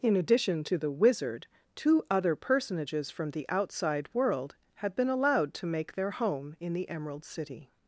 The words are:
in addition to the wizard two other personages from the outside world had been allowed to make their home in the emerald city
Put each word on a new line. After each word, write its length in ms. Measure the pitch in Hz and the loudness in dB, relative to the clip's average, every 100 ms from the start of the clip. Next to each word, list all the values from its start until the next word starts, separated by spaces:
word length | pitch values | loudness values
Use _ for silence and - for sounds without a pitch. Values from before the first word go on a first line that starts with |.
in 140 | 240 | 4
addition 480 | 196 156 240 - 165 | 2 4 4 4 -2
to 160 | 151 170 | 0 0
the 100 | 147 | 0
wizard 560 | 143 220 240 127 117 - _ _ | 4 4 4 -4 -6 -12 _ _
two 280 | - 302 311 - | -2 4 4 4
other 260 | 190 180 | 2 2
personages 760 | 151 - 269 - 175 147 151 143 | 0 2 0 2 -4 -2 -4 -4
from 200 | - 151 | -6 -4
the 140 | 151 - | -4 -2
outside 600 | 185 202 - 160 147 147 | -2 -2 -2 0 -2 -2
world 420 | 240 262 139 139 - _ | 0 0 0 -4 -12 _
had 200 | - 202 | -6 -4
been 140 | 185 254 | 0 0
allowed 440 | 262 277 262 147 | 2 2 2 0
to 120 | - 170 | -2 -4
make 280 | 165 160 | -2 -4
their 160 | - 196 | -4 -4
home 440 | - 226 139 143 160 | 0 -2 0 -6 -8
in 120 | 175 | -4
the 160 | 175 - | -4 -4
emerald 360 | 160 151 147 | -6 -6 -8
city 440 | - - 151 131 139 _ | -10 -8 -8 -10 -16 _